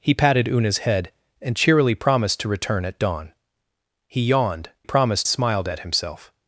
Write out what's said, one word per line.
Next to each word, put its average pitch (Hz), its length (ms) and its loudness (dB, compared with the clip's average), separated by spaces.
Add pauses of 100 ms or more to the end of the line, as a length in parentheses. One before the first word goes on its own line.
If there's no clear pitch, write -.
He 143 120 2
patted 131 320 4
Una's 113 320 0
head 95 320 -2 (320)
and 120 120 -4
cheerily 147 380 4
promised 120 460 0
to 110 100 -6
return 98 360 -2
at 95 120 -8
dawn. 80 360 -4 (760)
He - 140 -4
yawned 117 600 0
promised 123 460 0
smiled 107 400 -2
at 82 120 -8
himself. - 520 -8 (160)